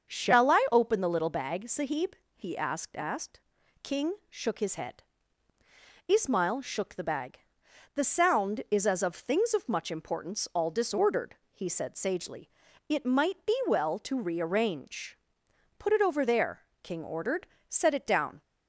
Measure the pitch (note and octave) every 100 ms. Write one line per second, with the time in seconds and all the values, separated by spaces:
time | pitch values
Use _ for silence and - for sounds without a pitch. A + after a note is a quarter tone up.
0 | _ - - A#3+ C4 F4 C5 A#3+ A3+ G#3
1 | F3+ E3+ D#3+ D#3 C3+ F3 A#3 - C4+ D4
2 | F#4+ - _ _ F#3 - C#3+ D#3 - -
3 | D#3 C4+ - - _ _ _ _ - C#4
4 | D4+ G#4 _ - A#3 - G3 - B2 -
5 | _ _ _ _ _ _ _ - - -
6 | - G#4+ - G#3 F3 B3+ - - G3 -
7 | E3 D3 B2+ - _ _ _ - - -
8 | C4+ - F4+ C4 G3 G#3+ - G#3 G3+ F#3
9 | F#3 - - D#4 A4+ G4+ - F3 - D#3+
10 | - E3 D#3+ G#3+ - F3 E3 F3 A#3+ G#3
11 | G4+ G3 - - _ _ F3+ - B2+ -
12 | G3 F#3 - B2 - _ _ _ _ D4
13 | B3+ C4 D#4+ G4 - B4 A4+ F#3 D#3 E3
14 | - C4 F3 E3+ E3 G3+ A3+ D3+ - -
15 | - - _ _ _ _ _ _ G4+ G#4+
16 | G4 D4 A#3+ A#3 A#2+ - _ _ - E3
17 | D3+ D#3+ F3 E4+ - _ _ - B3 C4+
18 | - F3+ C#3 - _ _